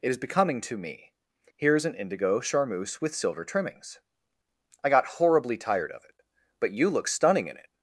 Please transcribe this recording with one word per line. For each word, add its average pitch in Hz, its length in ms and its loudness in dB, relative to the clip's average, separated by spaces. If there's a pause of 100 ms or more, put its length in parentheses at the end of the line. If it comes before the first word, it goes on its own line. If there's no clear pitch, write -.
It 123 100 0
is 127 80 0
becoming 147 460 0
to 117 140 -8
me. 85 360 -12 (440)
Here's 151 280 4
an 160 100 -4
indigo 95 440 0
charmeuse 120 640 -4
with 156 140 -4
silver 85 280 -4
trimmings. - 560 -8 (840)
I 143 60 0
got 135 180 6
horribly 147 500 2
tired 92 340 -2
of 64 140 -16
it, - 100 -20 (460)
but 101 100 0
you 127 180 2
look 127 200 -2
stunning 156 400 2
in 64 80 -16
it. - 120 -20 (140)